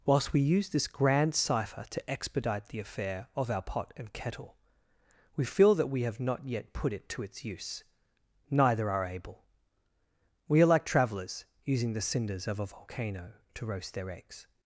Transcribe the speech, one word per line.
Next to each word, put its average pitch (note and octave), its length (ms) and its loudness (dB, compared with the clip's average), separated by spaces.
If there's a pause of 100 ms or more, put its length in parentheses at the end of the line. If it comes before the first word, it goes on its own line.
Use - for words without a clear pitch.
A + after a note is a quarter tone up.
Whilst C#3+ 280 4
we C#3+ 80 6
use E3+ 280 2
this - 180 0
grand C#3 480 2
cipher - 540 -2
to - 200 -8
expedite A#2 580 -4
the - 120 -8
affair G2 560 -6
of B2 160 -2
our G2 100 0
pot - 340 -6
and A2+ 160 -12
kettle, - 460 -10 (760)
we C#3+ 100 0
feel G3+ 300 6
that C#3 140 0
we C3+ 120 -2
have A#2 180 -2
not B2+ 280 -2
yet A#2 260 -6
put - 180 -2
it G2 180 -8
to - 120 -6
its - 240 -10
use, - 380 -8 (680)
neither A#2+ 400 4
are G2 160 0
able. F2+ 400 -12 (1040)
We D3+ 140 6
are E3+ 40 10
like E3 200 4
travellers G#2+ 600 0 (180)
using A#2+ 300 0
the G#2+ 80 -2
cinders G#2 460 -2
of G#2 120 -4
a G#2 60 -2
volcano F#2+ 680 -8 (200)
to - 120 -8
roast G2 280 -6
their F#2+ 160 -6
eggs. - 380 -14 (180)